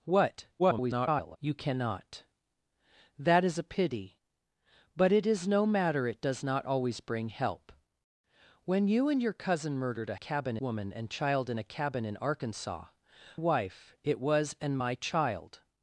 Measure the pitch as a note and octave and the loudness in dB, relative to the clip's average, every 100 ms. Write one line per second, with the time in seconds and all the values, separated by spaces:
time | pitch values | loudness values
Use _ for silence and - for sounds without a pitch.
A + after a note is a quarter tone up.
0 | - F#3+ D3 - - _ F#3 A#2+ B2+ B2 | 4 4 4 0 -20 _ 4 4 0 0
1 | C3+ D3 D#2+ - C#3+ C#3+ D3 C3 A#2+ F#2 | 2 0 -2 -6 -4 -2 -2 0 0 -2
2 | - - _ _ _ _ _ _ _ _ | -8 -20 _ _ _ _ _ _ _ _
3 | _ - C#3+ F3 F3+ E3 - - F3 A#2 | _ -4 4 6 4 -2 -4 -2 -2 -2
4 | F#2+ _ _ _ _ _ _ _ _ - | -10 _ _ _ _ _ _ _ _ 2
5 | F#3 G#3 G3+ G#3 F3+ G3+ G#3+ G3+ F3 D3 | 4 6 4 0 2 2 4 2 2 2
6 | B2 A2 C#3 B2+ C#3 C3+ - C3+ B2+ A2 | -2 -2 -4 -2 -2 -2 0 0 0 -4
7 | - A2+ A2+ - B2 E2+ - - _ _ | -4 -4 -4 -2 -4 -4 -14 -20 _ _
8 | _ _ _ _ - _ - F#3+ G3+ A3 | _ _ _ _ -20 _ -2 0 4 4
9 | C#4+ C#4 A#3+ - F#3+ E3 D3+ C#3 B2+ A2+ | 2 2 0 -4 -2 -2 0 -2 -2 -4
10 | A2 G2 - D3 C3 A2+ C3 A2 G2+ A2+ | -6 -8 -4 -2 -2 -4 -4 -4 -6 -8
11 | A2+ - C#3+ C#3 B2 A2+ G#2+ - D3 B2 | -10 -4 0 0 -2 -6 -8 -6 -4 -2
12 | A2 G#2 B2+ D3+ A#2+ G#2 - E2 F2 _ | -4 -4 -4 -4 -6 -8 -8 -10 -12 _
13 | _ - - - E3 C#3+ F#2+ - - _ | _ -20 -18 -4 0 0 -2 -10 -20 _
14 | D3 C3 C3+ D3+ D3+ - D3 C3+ B2 B2+ | -4 -2 2 2 0 -4 -4 -2 -2 -4
15 | - E3+ C#3 F#2 D#2+ - _ _ | -2 0 0 -2 -10 -20 _ _